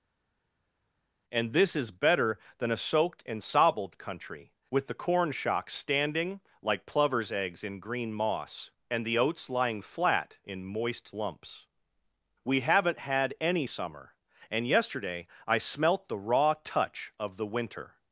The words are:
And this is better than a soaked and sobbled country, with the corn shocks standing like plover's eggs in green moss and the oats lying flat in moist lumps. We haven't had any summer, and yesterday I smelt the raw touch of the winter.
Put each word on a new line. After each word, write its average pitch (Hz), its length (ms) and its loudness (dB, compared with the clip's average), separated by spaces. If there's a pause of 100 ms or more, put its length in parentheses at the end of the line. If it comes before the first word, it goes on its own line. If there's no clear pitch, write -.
(1300)
And 117 220 0
this 175 220 4
is 123 160 -2
better 123 480 2 (200)
than 117 120 -2
a 113 60 2
soaked 160 500 0
and 110 160 -6
sobbled 143 560 2
country, 85 560 -12 (180)
with 139 160 0
the 120 80 -6
corn 175 360 0
shocks 95 440 -2
standing 151 640 -2 (200)
like 104 240 0
plover's 131 460 2
eggs 98 320 -2
in 98 160 -6
green 113 340 -6
moss 107 580 -4 (200)
and 117 140 -2
the 113 120 0
oats 143 320 0
lying 123 320 0
flat 151 640 0
in 92 200 -8
moist 113 480 -4
lumps. 104 520 -8 (800)
We 131 160 2
haven't 170 380 4
had 135 420 0
any 160 260 0
summer, 80 500 -8 (360)
and 117 160 0
yesterday 104 600 0 (200)
I 113 100 4
smelt 160 520 0
the 110 100 -4
raw 131 360 2 (100)
touch - 520 -4
of 98 200 -6
the 107 100 -2
winter. 110 480 -6 (160)